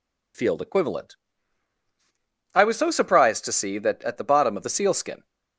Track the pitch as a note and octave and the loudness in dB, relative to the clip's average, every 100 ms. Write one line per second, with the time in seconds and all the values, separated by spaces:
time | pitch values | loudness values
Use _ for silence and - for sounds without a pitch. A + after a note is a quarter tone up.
0 | _ _ _ - A2+ E2 - G3 C#3+ D#2+ | _ _ _ -4 -2 -2 -2 -2 -2 -6
1 | - - _ _ _ _ _ _ _ _ | -10 -20 _ _ _ _ _ _ _ _
2 | _ _ _ _ _ F3+ G#3+ G#3+ E4+ D#4 | _ _ _ _ _ 2 2 2 -2 0
3 | - F3 A#2+ G2+ - - G2+ G2+ G#2+ G2 | 2 4 4 2 -6 -6 -4 -2 -2 -2
4 | A#2+ - G#2 D3 B2 G2 A#2+ - G3 E3 | -8 -8 0 2 2 -2 -8 -2 -2 -2
5 | - - _ _ _ | -6 -14 _ _ _